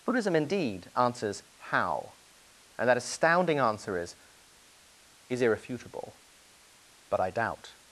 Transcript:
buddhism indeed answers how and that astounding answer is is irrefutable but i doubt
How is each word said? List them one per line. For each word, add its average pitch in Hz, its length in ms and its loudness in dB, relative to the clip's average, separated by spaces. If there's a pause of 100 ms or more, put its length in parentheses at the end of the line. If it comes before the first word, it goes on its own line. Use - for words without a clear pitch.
buddhism 214 300 0
indeed 147 600 0
answers 120 480 0 (140)
how 92 560 -2 (640)
and 117 120 2
that 123 80 6
astounding 160 640 2
answer 107 380 0
is 87 180 -6 (1120)
is 123 120 -2
irrefutable - 760 -2 (920)
but 101 100 0
i 92 120 0
doubt - 420 -4 (200)